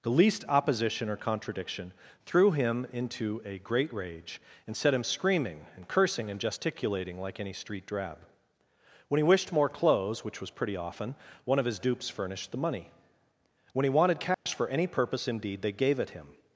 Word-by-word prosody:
The 115 - 0
least 200 - +6
opposition 125 -6 +2
or 105 - -3
contradiction 105 -5 -5 0.3
threw 190 +4 +7
him 125 -5 0
into 120 -3 -4
a 100 -1 -8
great 120 - 0
rage, 85 -5 -8 0.3
and 110 - -7
set 145 -3 +4
him 125 - +1
screaming, 120 - 0
and 90 -1 -18
cursing, 150 - +2
and 100 - -7
gesticulating 95 -2 -3
like 95 +1 -7
any 100 -1 -5
street 95 -1 -9
drab. 95 -6 -5 0.9
When 145 - +3
he 150 - +4
wished 190 +3 +6
more 150 -4 +4
clothes, 110 - +2
which - - -8
was - - -8
pretty 100 - -3
often, 85 +9 -7 0.3
one 135 +2 +3
of 135 - +3
his 110 -6 -2
dupes 125 +1 -1
furnished 95 -4 -6
the - - -5
money. - - -3 0.8
When 135 +2 +1
he 135 - +4
wanted 160 +3 +5
cash 185 +1 -1
for - - -1
any 175 +3 +1
purpose 130 -6 -1
indeed, 105 -5 -4
they 105 -1 0
gave 135 +5 +2
it - - -2
him. - - -16
115 Hz, 185 wpm, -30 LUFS, 100-145 Hz, 0.9 s, threw